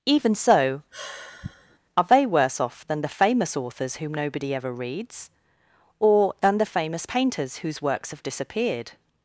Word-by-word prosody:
Even 275 -6 +4
so, 145 - +4 1.1
are 180 - +5
they 255 +8 +6
worse 130 - +2
off 125 -1 -4
than 155 -1 -3
the 150 - -3
famous 195 -1 +2
authors 130 0 -5
whom 155 -1 -7
nobody 145 -2 -4
ever 130 -1 -5
reads? 125 - -9 0.7
Or 210 -2 +5
than 195 +1 +4
the 215 - +2
famous 165 -3 -3
painters 250 - -2
whose 155 -2 -7
works 140 +2 -3
have 155 - -14
disappeared 135 - -4
155 Hz, 150 wpm, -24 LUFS, 135-215 Hz, 1.1 s, they